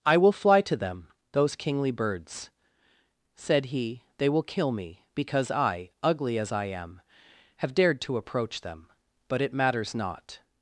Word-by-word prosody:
"I 150 +2 +7
will 195 +3 +9
fly 200 -1 +7
to 180 -5 -1
them, 90 - -7 0.2
those 145 0 +3
kingly 140 -3 -1
birds!" 105 - -5 0.9
said 140 -2 +1
he. 120 -3 -5
"They 140 - +3
will 155 +2 +2
kill 180 -9 -1
me, 95 -5 -8
because 140 -3 -1
I, 90 0 0
ugly 145 -8 +1
as 105 -2 -4
I 105 -1 -2
am, 90 -2 -9 0.6
have 130 - -4
dared 170 -8 +5
to 130 -4 -2
approach 115 +1 -4
them. 85 -1 -13 0.4
But 130 +1 0
it 140 - -2
matters 130 -5 +1
not. - - -7
130 Hz, 165 wpm, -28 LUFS, 100-145 Hz, 0.9 s, will